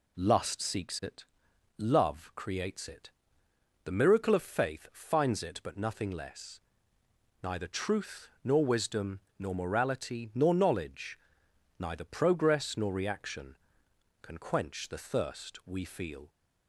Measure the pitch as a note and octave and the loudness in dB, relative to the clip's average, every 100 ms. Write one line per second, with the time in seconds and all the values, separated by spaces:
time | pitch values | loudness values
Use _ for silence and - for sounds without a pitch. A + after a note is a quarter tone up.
0 | _ - F#2+ G#2+ - - - G#2 F2 - | _ 0 6 6 4 -6 -4 -4 -6 -8
1 | - - - _ _ _ _ - G#2+ D3 | -8 -10 -20 _ _ _ _ -6 2 4
2 | E2+ D2 - - - F#2+ F#2 - - E2 | 4 0 -14 -10 -4 -4 -4 -6 -14 -14
3 | - _ _ _ _ _ _ _ - F#2 | -20 _ _ _ _ _ _ _ -4 4
4 | D3 A3 A3+ G3 - - F#2 D#2 - - | 6 6 6 2 2 -2 0 -2 -16 -20
5 | - D#3+ C#3 G#2 E2+ F2 - D#2+ G#2+ - | 0 2 4 0 -4 -10 -12 -4 -6 -4
6 | G2+ F2 C#2 - - - _ _ _ _ | -6 -4 -10 -14 -18 -20 _ _ _ _
7 | _ _ _ _ F2+ F2+ E2+ - - G#3+ | _ _ _ _ -4 -4 -4 -4 2 0
8 | - - - _ A#2+ D3 C#3 A#2+ - A2 | 0 -14 -18 _ 2 4 6 2 2 -2
9 | G2+ F#2+ _ _ F#2+ F2+ F2+ G#2+ C3 C3 | -4 -6 _ _ -4 -2 2 2 2 -2
10 | - A#2+ A#2 A#2+ D#3 F3 F#3+ G#2+ C#2+ C2+ | -6 -8 -6 4 4 6 4 2 -2 -10
11 | - - _ _ _ _ _ _ E2+ D#2+ | -14 -14 _ _ _ _ _ _ -6 -6
12 | - - E3+ F3 D#3 D3+ - - G#2 F#2+ | -10 2 4 4 4 2 0 -2 -2 0
13 | G2 G2 - - C2+ - _ _ _ _ | -2 -4 -8 -10 -12 -18 _ _ _ _
14 | _ _ - E2 - D#3+ D#2+ - - - | _ _ -14 -14 -2 -2 -2 -8 -10 -10
15 | - B2+ D2+ - - - - F#2+ F2 - | -4 -2 -2 -6 -14 -16 -10 -8 -8 -8
16 | E2+ C#2 D2 _ _ _ | -10 -10 -16 _ _ _